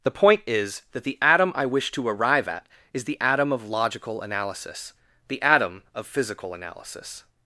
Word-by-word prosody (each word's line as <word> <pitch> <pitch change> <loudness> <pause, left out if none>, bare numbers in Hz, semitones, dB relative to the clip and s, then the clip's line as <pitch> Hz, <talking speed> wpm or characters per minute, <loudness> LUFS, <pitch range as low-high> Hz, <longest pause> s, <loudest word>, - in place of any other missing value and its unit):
The - - 0
point 210 +1 +6
is 105 -2 -2
that 130 - -8
the 135 - -6
atom 185 +1 +6
I 140 - -1
wish 135 +1 -1
to 135 -4 -5
arrive 105 - +2
at - - -8 0.3
is 130 - -5
the 150 - -7
atom 140 +1 +2
of 120 -5 -4
logical 110 0 -4
analysis, 100 -2 -7 0.3
the - - -7
atom - - +4
of - - -10
physical 90 - -5
analysis. 90 -1 -13
115 Hz, 175 wpm, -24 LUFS, 105-140 Hz, 0.3 s, point